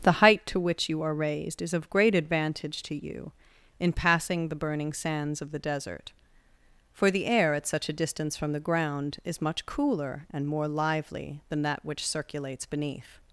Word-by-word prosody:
The 180 - +8
height 210 +2 +8
to 185 - 0
which 175 -2 +1
you 155 0 -1
are 155 -1 -1
raised 150 0 -3
is 170 - -4
of 165 -3 -2
great 205 +1 +6
advantage 155 -2 0
to 155 - -7
you 145 - -10 0.5
in 175 -1 +4
passing 170 0 +3
the 160 - -6
burning 150 0 -3
sands 150 -1 -3
of 145 0 -9
the 150 - -5
Desert, 145 -2 -6 0.8
for 200 -1 +4
the 195 -1 0
air 220 -10 +5
at 145 0 -2
such 155 0 -1
a 155 - -4
distance 155 -2 -2
from 150 -1 -3
the 150 - -3
ground 150 -3 -1
is 170 -2 -6
much 155 +1 -2
cooler 160 - -2
and 145 -2 -4
more 150 0 -1
lively 155 -1 -2
than 150 -2 -1
that 145 -1 -2
which 150 -2 -4
circulates 140 -4 -4
beneath. 140 -3 -6
155 Hz, 190 wpm, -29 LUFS, 150-165 Hz, 0.8 s, The